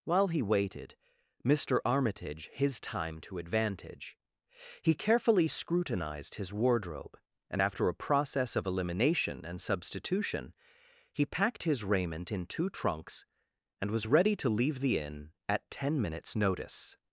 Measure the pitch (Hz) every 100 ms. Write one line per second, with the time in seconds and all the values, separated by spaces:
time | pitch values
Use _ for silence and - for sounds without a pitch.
0 | - 180 196 165 101 104 101 - 67 -
1 | _ _ _ _ 120 147 - 127 113 135
2 | 120 - 80 78 - - 139 131 - 101
3 | 82 80 - 92 82 110 110 95 82 -
4 | - - _ _ _ - - - - 156
5 | - 233 - 208 160 - - 175 170 104
6 | 78 73 69 - 92 104 123 120 90 73
7 | - - _ _ _ 95 98 - 98 82
8 | - 143 147 139 127 113 92 92 87 87
9 | 131 170 - 67 80 87 - 95 - 95
10 | - 190 202 76 65 - _ _ _ _
11 | _ - 143 - 214 - 170 131 101 98
12 | 90 80 90 98 87 - 190 - 104 78
13 | - - - _ _ _ _ _ 104 110
14 | 110 151 190 208 123 107 131 131 135 90
15 | 73 73 76 _ - 104 _ - 139 156
16 | 92 80 - - 101 90 - - - -
17 | _